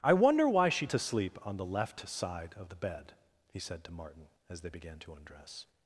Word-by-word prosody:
"'I 155 Hz, -, +8 dB
wonder 285 Hz, +9 st, +7 dB
why 180 Hz, -6 st, +6 dB
she 150 Hz, -2 st, 0 dB
to -, -, +1 dB
sleep 100 Hz, -5 st, -2 dB
on 100 Hz, -1 st, -7 dB
the 95 Hz, -, -6 dB
left 100 Hz, +4 st, -5 dB
side 85 Hz, 0 st, -7 dB
of 95 Hz, -4 st, -15 dB
the 95 Hz, -, -15 dB
bed?' 90 Hz, -, -8 dB, 0.4 s
he -, -, -11 dB
said 85 Hz, -2 st, -9 dB
to -, -, -15 dB
Martin, 80 Hz, -2 st, -15 dB, 0.2 s
as 85 Hz, -2 st, -12 dB
they 90 Hz, -, -10 dB
began 85 Hz, -2 st, -14 dB
to 80 Hz, 0 st, -15 dB
undress. 75 Hz, 0 st, -16 dB
90 Hz, 225 wpm, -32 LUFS, 85-115 Hz, 0.4 s, I